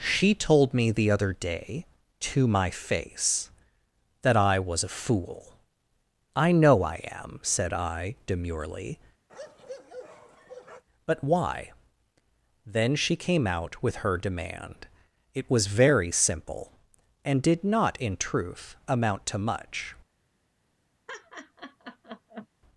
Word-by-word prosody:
She 195 Hz, +3 st, +4 dB
told 145 Hz, -9 st, +4 dB
me 120 Hz, -2 st, +2 dB
the 110 Hz, -1 st, +2 dB
other 100 Hz, -1 st, +1 dB
day 90 Hz, -2 st, -7 dB, 0.4 s
to 135 Hz, -2 st, +1 dB
my 95 Hz, -5 st, +1 dB
face, -, -, -1 dB, 0.7 s
that 125 Hz, -2 st, +5 dB
I 100 Hz, -2 st, +5 dB
was 85 Hz, -3 st, -1 dB
a -, -, -8 dB
fool. -, -, -5 dB, 0.8 s
"I 165 Hz, +3 st, +4 dB
know 150 Hz, -7 st, +7 dB
I -, -, -5 dB
am," -, -, -14 dB
said -, -, +1 dB
I 85 Hz, +5 st, -5 dB
demurely, 85 Hz, -5 st, -7 dB, 2.1 s
"but 160 Hz, -3 st, -1 dB
why?" 170 Hz, +4 st, -1 dB, 0.9 s
Then 115 Hz, +6 st, 0 dB
she 160 Hz, +3 st, +2 dB
came 165 Hz, -6 st, 0 dB
out 85 Hz, -2 st, -5 dB
with -, -, -3 dB
her 90 Hz, -1 st, 0 dB
demand. 90 Hz, -4 st, -9 dB, 0.5 s
It 130 Hz, -, -7 dB
was 120 Hz, -6 st, +4 dB
very 105 Hz, -2 st, +4 dB
simple, -, -, 0 dB, 0.5 s
and 135 Hz, -1 st, +1 dB
did 165 Hz, +4 st, +2 dB
not 215 Hz, -1 st, +1 dB
in 110 Hz, -9 st, -4 dB
truth -, -, -5 dB
amount 115 Hz, -7 st, -1 dB
to 105 Hz, -, -3 dB
much. 110 Hz, +3 st, -6 dB
110 Hz, 110 wpm, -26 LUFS, 95-145 Hz, 2.1 s, know